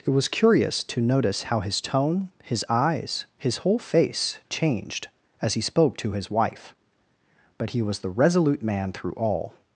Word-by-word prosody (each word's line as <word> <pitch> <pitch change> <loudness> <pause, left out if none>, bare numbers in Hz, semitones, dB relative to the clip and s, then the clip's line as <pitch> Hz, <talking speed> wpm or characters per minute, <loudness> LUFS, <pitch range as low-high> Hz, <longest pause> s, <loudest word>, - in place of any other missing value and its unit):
It - - 0
was 135 0 +3
curious 225 0 +4
to 125 - -3
notice 120 -4 +2
how 115 - -1
his 100 -1 -1
tone, 160 +8 0
his 115 -4 -2
eyes, 145 +8 0
his 125 -5 -1
whole 200 +6 +1
face 165 -7 +1
changed 125 -11 -2 0.3
as - - +1
he 115 - -1
spoke 160 +6 +3
to 110 -4 -4
his 100 -2 -6
wife; - - -1 0.8
but 110 -3 -5
he 120 - -1
was 105 -2 -3
the 95 - -5
resolute 150 - +3
man 100 -3 -2
through - - -7
all. - - -2
125 Hz, 170 wpm, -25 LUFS, 105-160 Hz, 0.8 s, curious